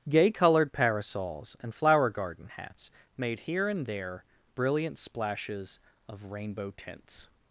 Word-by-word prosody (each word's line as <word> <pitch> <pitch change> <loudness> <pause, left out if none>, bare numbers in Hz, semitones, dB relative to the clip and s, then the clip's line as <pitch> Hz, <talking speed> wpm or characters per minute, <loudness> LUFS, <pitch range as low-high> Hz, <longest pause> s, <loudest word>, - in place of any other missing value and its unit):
Gay 160 +7 +7
colored 160 -7 +6
parasols 105 - -1
and 115 -2 -9
flower 155 -1 +6
garden 90 -6 -8
hats - - -11 0.3
made 120 -4 -3
here 185 +5 -1
and 195 -9 -2
there 95 -5 -7 0.3
brilliant 145 +5 0
splashes 105 -3 -5 0.3
of 105 -2 -14
rainbow 105 0 -8
tints. 95 - -8
110 Hz, 130 wpm, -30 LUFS, 100-155 Hz, 0.3 s, Gay